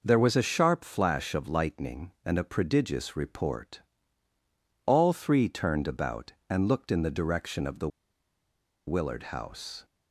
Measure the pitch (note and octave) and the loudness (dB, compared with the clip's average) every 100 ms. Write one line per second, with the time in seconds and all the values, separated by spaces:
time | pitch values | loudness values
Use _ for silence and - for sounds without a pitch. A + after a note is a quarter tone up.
0 | A2+ A#2 B2 C3 - - E3 E3+ - - | 6 6 6 4 0 2 2 2 -4 0
1 | F#2 C#2 - D#2+ C#2+ D#2+ D#2+ - C#2 C2 | 2 2 -2 -4 -2 0 0 -4 -8 -8
2 | F2 _ E2+ E2+ F2 - E2 C#3+ C3 C2 | -12 _ -2 -2 0 -2 2 2 2 -6
3 | - D2+ C#2+ - D#2 A#1 - - _ _ | -6 -6 -6 -4 -4 -4 -10 -20 _ _
4 | _ _ _ _ _ _ _ _ - C#3+ | _ _ _ _ _ _ _ _ 2 4
5 | F3 E3 - C#3+ G#2+ - F2+ D#2 C#2+ C2 | 4 0 2 2 2 0 -2 0 -2 -4
6 | C#2 A1+ - _ _ G#2+ G2 B2+ - F2 | -4 -6 -12 _ _ 0 2 0 0 0
7 | D#2+ D2 D#2+ E2+ - - C#2 C#2 D#2 _ | 0 -2 -2 -2 -4 -6 -6 -4 -8 _
8 | _ _ _ _ _ _ _ _ - F2 | _ _ _ _ _ _ _ _ -4 -2
9 | D2 A#1+ - B1+ A1+ - - - _ _ | -2 -6 -10 -10 -10 -12 -14 -16 _ _
10 | _ | _